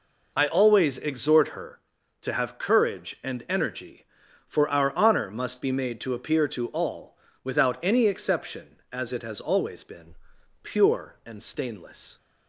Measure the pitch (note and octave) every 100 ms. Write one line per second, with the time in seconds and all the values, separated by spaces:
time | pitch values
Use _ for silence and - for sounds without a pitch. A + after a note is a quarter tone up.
0 | _ _ _ - D3 E3+ G#3+ G#3 D#3+ B2
1 | D3+ B2+ D3 D#3 C#3+ - E2 - _ _
2 | _ _ - A#2+ A#2+ - - A3 C3+ G2
3 | F2+ - C3+ B2 - F#3+ C3 - F2+ -
4 | _ _ _ _ _ D3+ D3 C#3+ C#3 E3
5 | G#3+ E3+ G2+ A2 B2 - C3+ C3 B2+ A#2
6 | C3 B2 - D#3+ D3 - A#2+ E3 D#3 F2
7 | - _ _ _ C3 C3+ C3 B2 F3+ B3
8 | A3 F#3+ - F3+ - F#2+ D#2 _ _ B2
9 | B2 B2 A2+ G#2 C3+ F#3+ A#2+ F2 - F2+
10 | E2 - - - _ _ - G#3 F#3+ G#2+
11 | D#2 - - G#2+ - - C3 G#2 D#2+ -
12 | - - _ _